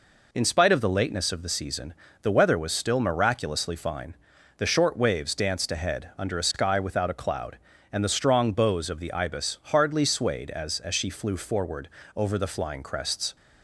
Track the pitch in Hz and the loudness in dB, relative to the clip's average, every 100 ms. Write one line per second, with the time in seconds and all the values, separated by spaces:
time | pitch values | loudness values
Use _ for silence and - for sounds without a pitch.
0 | _ _ _ - 117 - 185 165 107 95 | _ _ _ -2 2 6 6 6 4 2
1 | 113 101 - 87 87 - 71 - 71 - | 2 0 -4 -4 -6 -6 -4 -8 -8 -14
2 | - _ 110 104 190 98 80 - - 127 | -20 _ 2 4 6 4 0 -2 0 0
3 | 107 80 107 120 78 76 - 85 85 71 | 0 2 2 2 -4 -4 -4 -4 -4 -6
4 | 73 - _ _ - _ 101 - 170 - | -12 -16 _ _ -20 _ 0 4 2 4
5 | 120 85 73 - 98 92 - 80 85 65 | 2 2 -2 -2 0 0 -4 -2 -2 -4
6 | - - 101 87 85 - 98 98 95 95 | -8 -8 -4 -2 -2 0 0 2 0 -2
7 | 90 90 - 69 58 - _ - _ 104 | -2 -2 -4 -4 -8 -14 _ -20 _ -2
8 | 101 - 139 123 120 98 110 90 82 80 | 0 2 4 4 4 2 2 2 -2 -6
9 | 85 87 87 71 - - - 151 151 151 | -6 -2 -2 -2 -6 -8 2 2 4 2
10 | 143 - 110 65 65 - 78 - 87 - | 0 2 -2 -2 -8 -8 -6 -6 -4 -4
11 | 95 - 110 90 - 107 87 76 69 - | -4 -4 -4 -4 -2 -2 -2 -6 -10 -18
12 | - - 104 104 95 - 82 69 67 71 | -12 -4 -2 0 -2 -4 -6 -6 -8 -6
13 | 69 - - - _ _ | -6 -4 -6 -8 _ _